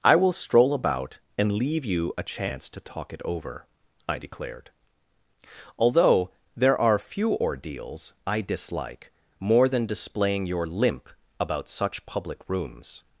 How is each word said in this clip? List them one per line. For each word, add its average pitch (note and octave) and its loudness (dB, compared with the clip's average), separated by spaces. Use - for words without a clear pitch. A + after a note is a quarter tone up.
"I C3+ 8
will F#3 4
stroll B2+ 4
about C#2+ -4
and G#2 2
leave C3+ -2
you F2 0
a - -6
chance - -8
to - -12
talk - -10
it D#2+ -12
over," D2+ -6
I D2+ -2
declared; - -12
although B2 4
there B2+ 4
are A2 4
few G#3+ -4
ordeals C#2 -6
I G#2+ 0
dislike D#2+ -6
more A#2 6
than B2 0
displaying G2+ -2
your F2 -2
limp E2+ -2
about D#2 -4
such - -4
public F2+ -6
rooms. C#2 -6